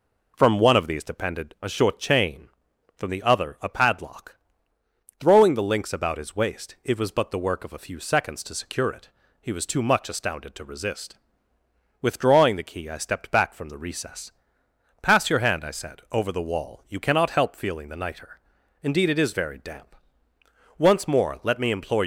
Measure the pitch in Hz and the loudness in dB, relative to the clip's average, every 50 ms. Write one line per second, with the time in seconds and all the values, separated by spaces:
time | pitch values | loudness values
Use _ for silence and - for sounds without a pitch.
0 | _ _ _ _ _ _ _ - 139 120 107 101 107 127 127 107 82 78 80 73 | _ _ _ _ _ _ _ 4 4 4 6 6 6 6 6 6 2 0 -6 -6
1 | - - - - 95 90 85 82 80 76 - _ - 101 - - 131 104 - _ | -6 -10 -10 -6 -6 -6 -6 -6 -10 -12 -14 _ -10 -10 0 2 2 2 2 _
2 | - - 143 131 104 80 69 69 - _ _ _ _ _ _ _ _ _ _ _ | -2 2 2 2 2 0 -4 -12 -20 _ _ _ _ _ _ _ _ _ _ _
3 | 107 92 95 95 101 117 123 101 85 71 71 _ - 104 _ - 127 120 107 82 | -6 -6 -6 -2 2 2 2 2 2 -8 -8 _ -10 -8 _ 2 2 2 2 -2
4 | 87 - - - _ - _ _ _ _ _ _ _ _ _ _ _ _ _ _ | -8 -16 -16 -18 _ -20 _ _ _ _ _ _ _ _ _ _ _ _ _ _
5 | _ - _ _ 127 160 190 214 214 190 143 110 101 101 110 110 - - - 85 | _ -20 _ _ 4 8 8 10 8 8 4 0 0 0 0 -2 -2 -6 -6 -4
6 | 87 82 78 76 76 - - 104 110 104 - - - - - _ _ - 120 107 | -4 -4 -4 -4 -8 -8 -2 -2 -2 -2 -2 -8 -16 -18 -20 _ _ -4 -2 -2
7 | 110 98 _ 117 107 - - 92 87 92 90 - - 78 78 - - - 92 80 | -2 -2 _ -4 -2 -2 -4 -4 -2 -2 -4 -4 -8 -16 -16 -16 -14 -14 -14 -12
8 | - - - 151 - - - - - - - - - _ - - 131 107 - - | -4 0 0 0 0 -2 -12 -12 -14 -12 -12 -12 -12 _ -4 -2 -2 -2 -4 -8
9 | - _ _ _ _ _ _ _ _ 123 101 85 - - - 143 117 120 135 117 | -20 _ _ _ _ _ _ _ _ -8 -6 -6 -6 -4 -4 -2 0 0 0 0
10 | - - - - - 92 80 73 - 76 - - - 71 71 73 92 101 - - | 0 -8 -12 -6 -6 -6 -6 -6 -12 -16 -16 -16 -16 -14 -12 -6 -6 -6 -6 -8
11 | - - - _ _ _ _ _ _ _ _ _ _ _ _ _ _ _ _ _ | -14 -16 -18 _ _ _ _ _ _ _ _ _ _ _ _ _ _ _ _ _
12 | - 120 - - - 127 135 156 156 127 104 85 85 - - 90 78 78 78 76 | -2 -2 -2 2 4 6 6 6 6 4 2 -2 -8 -10 -12 -12 -10 -10 -10 -10
13 | - - 101 - - - - 113 95 - - - 87 76 73 71 80 87 80 - | -6 -6 -6 -6 -4 0 2 2 2 2 -4 -16 -14 -14 -12 -10 -10 -10 -10 -10
14 | - - - - - - _ _ _ _ _ _ _ _ _ _ _ _ _ _ | -12 -12 -14 -16 -18 -18 _ _ _ _ _ _ _ _ _ _ _ _ _ _
15 | - - 208 214 - - 165 123 117 120 92 80 - 73 - - - 73 - - | 2 2 2 2 2 0 0 2 2 0 0 -2 -6 -10 -12 -12 -12 -14 -16 -18
16 | _ _ - 113 104 98 87 90 85 82 85 82 71 62 - _ _ _ 98 95 | _ _ -2 -2 -2 -2 -4 -4 -4 -2 -4 -4 -4 -8 -14 _ _ _ -12 -6
17 | - 139 147 160 165 156 - 156 135 - _ - - 98 85 78 73 73 78 85 | -2 0 2 2 0 2 2 0 0 0 _ -8 -6 -6 -6 -6 -10 -12 -10 -8
18 | 90 87 80 - - - - _ _ _ _ _ _ _ _ _ - 139 143 180 | -8 -8 -10 -12 -20 -20 -20 _ _ _ _ _ _ _ _ _ -6 -2 0 2
19 | 190 160 151 151 156 117 - 98 85 76 69 65 _ 85 78 71 - _ - _ | 2 2 2 2 0 0 0 -4 -4 -4 -8 -12 _ -14 -16 -16 -18 _ -20 _
20 | _ _ _ _ _ _ _ _ _ _ _ _ _ _ _ - 151 180 202 185 | _ _ _ _ _ _ _ _ _ _ _ _ _ _ _ 4 4 6 6 4
21 | - - 143 131 98 78 67 69 - 110 123 - 123 120 107 95 85 - 123 107 | 2 2 2 2 2 2 -4 -4 -2 -2 -2 0 0 -2 -2 -2 -2 0 0 2
22 | 95 | 2